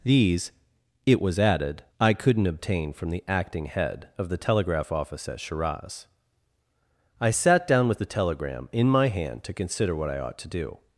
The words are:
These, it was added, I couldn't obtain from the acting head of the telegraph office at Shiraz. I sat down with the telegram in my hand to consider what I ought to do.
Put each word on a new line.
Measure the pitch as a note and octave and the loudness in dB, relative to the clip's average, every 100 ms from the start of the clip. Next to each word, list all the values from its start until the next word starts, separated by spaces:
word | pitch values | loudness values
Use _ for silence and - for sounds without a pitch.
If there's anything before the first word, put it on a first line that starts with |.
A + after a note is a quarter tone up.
These, | B2 C3+ G2+ F2 - _ _ _ _ _ | 4 4 4 2 -4 _ _ _ _ _
it | - B2 | 2 4
was | F#2+ F2 | 4 2
added, | G#2+ E2 D2 D2 _ _ | 2 2 -2 -6 _ _
I | A2 | 2
couldn't | G#2+ C3+ A2 F#2 | 4 2 4 2
obtain | D#2 - F2+ D2+ | 0 -4 -2 -2
from | - E2 | -6 -4
the | F2 - | -4 -2
acting | F#2+ F2 E2+ | -2 -2 -6
head | D2+ G2 D#2+ - - - | -6 -2 -2 -4 -14 -8
of | F2+ | -6
the | F2+ | -4
telegraph | - A2 F2 D#2+ D2+ | 2 2 2 -2 0
office | D#2+ D2 C#2+ - | -4 -4 -8 -10
at | B1+ | -10
Shiraz. | - D#2 D#2+ D2 - - - _ _ _ _ _ _ _ _ _ _ _ | -8 -4 -2 -4 -12 -16 -18 _ _ _ _ _ _ _ _ _ _ _
I | A#2 | -2
sat | - F3 F3 F3 | 2 4 4 4
down | C3 B2 | 2 4
with | G#2 | 0
the | |
telegram | G2 G#2+ F2+ D#2 C#2+ B1 C2+ | -2 -2 -2 -2 -6 -8 -6
in | A#2 B2 | 2 4
my | C3+ C3+ | 4 2
hand | G2 D2+ A#1 | 0 -6 -8
to | - | -12
consider | - F#2 - G2+ | -8 -6 -2 -2
what | D#2 D2+ | 0 -4
I | C#2 | -4
ought | B1 - | -8 -10
to | D#2+ | -10
do. | F2+ C2+ G1+ _ | -8 -8 -10 _